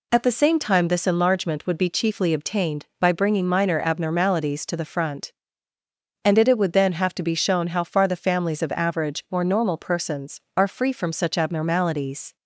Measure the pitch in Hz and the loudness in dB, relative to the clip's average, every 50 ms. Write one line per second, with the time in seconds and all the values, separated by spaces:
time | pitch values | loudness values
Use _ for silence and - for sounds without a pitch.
0 | _ _ 240 240 - 254 233 - 294 311 330 311 - - 202 180 175 165 175 175 | _ _ 0 2 2 0 2 4 2 4 4 0 0 2 2 2 4 2 0 0
1 | - 190 170 175 175 180 190 180 - 170 156 147 - - 175 156 185 180 - - | 0 0 0 2 2 2 2 0 -2 -4 -4 -4 -2 -4 -2 0 -2 -2 -2 -2
2 | - 220 - - 185 170 160 151 - - - 208 185 160 151 147 - _ _ _ | -2 -2 0 0 0 0 0 0 -2 -4 -4 -2 -2 -2 -4 -6 -8 _ _ _
3 | - 180 175 - 196 208 214 196 180 180 180 190 202 196 165 151 - 165 160 156 | 0 0 2 2 0 0 2 0 0 0 0 0 2 0 0 0 0 -2 -2 -2
4 | 170 156 165 175 180 196 185 165 151 147 143 147 - - 180 156 160 - - 185 | -2 -2 0 0 0 0 0 0 -2 -2 -4 -4 -6 -8 -6 -6 -6 -6 -4 -4
5 | 165 151 143 - - - _ _ _ _ _ _ _ _ _ _ _ _ _ _ | -4 -4 -6 -8 -12 -16 _ _ _ _ _ _ _ _ _ _ _ _ _ _
6 | _ _ _ _ _ 208 202 214 226 247 254 214 208 175 - 196 196 190 175 160 | _ _ _ _ _ 4 4 6 6 4 4 4 2 2 2 2 2 2 0 0
7 | 185 185 - - 165 170 165 - - - 190 180 170 175 165 180 170 - - 196 | -2 -2 -2 -2 -2 -2 -2 -2 0 0 0 0 0 -2 -2 -4 -4 0 2 2
8 | 196 180 180 - - 190 180 180 175 170 156 147 165 143 - - 170 170 165 165 | 2 2 0 -2 0 0 0 0 0 -2 -2 -2 -2 -4 -2 -2 -2 -2 0 -2
9 | 156 151 147 - _ _ 185 180 175 180 185 220 233 208 165 156 - - 175 175 | -4 -2 -4 -8 _ _ -4 -2 0 0 2 2 0 0 -2 -4 -2 -4 -4 -4
10 | - - 151 143 139 139 - - _ _ _ 180 196 190 - - 254 269 254 - | -2 -6 -6 -6 -6 -12 -16 -20 _ _ _ 0 0 0 0 -2 -2 -2 -2 -2
11 | 190 165 160 - 185 160 - 180 160 156 170 160 156 165 165 180 180 170 156 151 | -4 -4 -2 -2 -4 -2 0 -2 -2 -2 -2 -2 -2 0 0 0 0 0 -2 -2
12 | 139 135 139 - - - _ _ _ | -4 -6 -8 -10 -14 -18 _ _ _